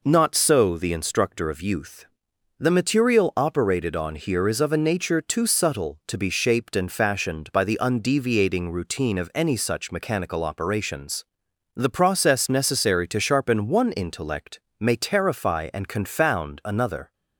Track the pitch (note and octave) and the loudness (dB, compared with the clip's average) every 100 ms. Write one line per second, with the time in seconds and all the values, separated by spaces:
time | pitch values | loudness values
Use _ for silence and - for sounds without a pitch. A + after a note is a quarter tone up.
0 | C#3+ E3 D#3 - - C#3+ G2+ E2+ F2 E2 | 4 4 4 2 4 6 4 2 -2 -2
1 | - - G2 - D#2+ D2+ F#2+ F2 - - | -2 0 0 -2 -6 -4 -2 -4 -6 -20
2 | - _ _ _ _ _ C#3+ F3+ F3 A3 | -20 _ _ _ _ _ 2 2 2 2
3 | A#3+ A#3 F3 - D3 D3+ G#2 F2+ E2 E2 | 4 4 4 0 0 2 2 2 0 -4
4 | D#2 D#2 - F2+ G2 A2 D3 D#3 D#3 F3 | -4 -6 -2 0 0 0 0 2 0 -2
5 | - E3 - - A#3 - E3+ A2+ D#2 D2 | 0 -2 -2 -2 0 2 0 0 -6 -8
6 | - G2+ G2 - B2 A#2 - G2+ F2+ - | -10 -4 -2 0 2 0 0 -4 -4 -2
7 | G#2+ G2+ - D#2 D2+ G2 F#2+ A2 B2+ B2 | -2 0 -4 -6 -2 -2 0 0 0 0
8 | A#2 C#3+ B2 A2+ F#2+ F2+ F2 F2 E2+ - | 0 -2 0 2 2 0 -4 -6 -6 -2
9 | B2+ F#2 F2 - E3 A#2 - E2+ - F2 | 0 0 -2 -2 0 0 -2 -4 -6 -8
10 | - G#2+ F2 E2+ D#2+ - E2+ G#2+ - C#2+ | -4 -4 -2 -4 -4 -2 -2 -2 -4 -8
11 | C#2 - - _ _ _ _ - B2+ - | -8 -10 -10 _ _ _ _ -4 -4 2
12 | F#3 F#3+ E3 C3 - C3 C3 C3+ G#2+ F2+ | 2 4 2 2 2 0 0 0 2 2
13 | F2 G#2+ - C#3 C3 A2 G#2 G3+ B3 - | 0 -2 0 0 2 0 2 0 0 -2
14 | E2+ - D#2 D2 - - _ _ A2+ A#2+ | -6 -6 -6 -6 -8 -20 _ _ 0 0
15 | - G3+ F#3+ C3+ G2+ E2 D#2 G2+ F#2+ G#2+ | 2 2 2 0 -2 -2 -4 -8 -4 -4
16 | F#2+ - D#3+ G2+ D2 D2 - G#2 B2 D#2 | -4 0 2 2 -4 -8 -4 -2 -2 -4
17 | - _ _ | -10 _ _